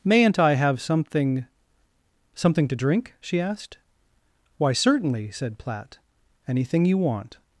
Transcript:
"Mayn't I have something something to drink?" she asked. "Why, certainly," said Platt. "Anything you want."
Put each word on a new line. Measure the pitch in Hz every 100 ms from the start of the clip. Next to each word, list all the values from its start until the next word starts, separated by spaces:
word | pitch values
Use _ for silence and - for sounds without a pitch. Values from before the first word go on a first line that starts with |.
"Mayn't | 190 226 226 185
I | 160
have | 139 143 131
something | - 160 151 151 135 131 127 _ _ _ _ _ _ _ _
something | - 175 165 143
to |
drink?" | 123 135 190 247 _
she | - 175
asked. | 180 208 - - _ _ _ _ _ _ _ _
"Why, | 143
certainly," | 127 247 285 165 117 107
said | - 127 107
Platt. | - 107 - - _ _ _ _ -
"Anything | 127 127 165
you | 175 190
want." | 170 107 104 - _ _